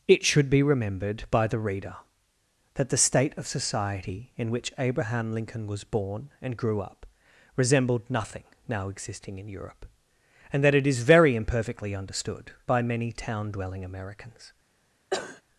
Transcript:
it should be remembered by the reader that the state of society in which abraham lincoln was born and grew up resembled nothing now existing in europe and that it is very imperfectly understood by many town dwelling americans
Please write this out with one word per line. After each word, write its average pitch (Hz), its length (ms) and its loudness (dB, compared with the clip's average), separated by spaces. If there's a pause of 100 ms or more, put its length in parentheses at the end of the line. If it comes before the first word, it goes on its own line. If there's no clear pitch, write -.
it - 180 6
should 143 240 4
be 139 140 6
remembered 107 640 0
by 113 180 4
the 113 120 -2
reader 98 360 -6 (760)
that 139 160 -2
the 135 80 0
state - 400 2
of - 100 -10
society 101 880 -6
in 113 140 -4
which 117 280 -4
abraham 120 540 -2
lincoln 110 360 -6
was 101 160 -6
born 107 460 -4 (120)
and 127 160 -6
grew 107 240 0
up - 240 -12 (500)
resembled 123 540 2
nothing - 360 -4 (220)
now 101 220 -4
existing 98 480 -12
in 101 120 -14
europe 90 360 -14 (680)
and 139 120 2
that 143 120 6
it 135 120 4
is 127 160 2
very 156 320 8
imperfectly 110 580 -2
understood - 580 -8 (140)
by 123 160 2
many 117 300 -2
town 107 380 -6
dwelling 95 340 -8
americans 95 720 -14 (1040)